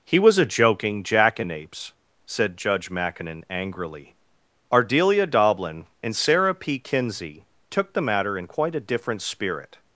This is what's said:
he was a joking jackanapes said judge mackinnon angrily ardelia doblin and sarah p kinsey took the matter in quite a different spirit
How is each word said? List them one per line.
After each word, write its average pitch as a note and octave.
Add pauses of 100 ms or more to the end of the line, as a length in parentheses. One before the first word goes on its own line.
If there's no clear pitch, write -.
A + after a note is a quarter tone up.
he E3+
was G3+
a D3+
joking G#2+
jackanapes F2+ (340)
said G2
judge G2
mackinnon E2+
angrily F2+ (560)
ardelia E3+
doblin F#2+ (160)
and A2+
sarah F3+
p C#3+
kinsey G2 (240)
took -
the G3
matter G2+
in F2
quite D#3
a -
different A#2
spirit - (160)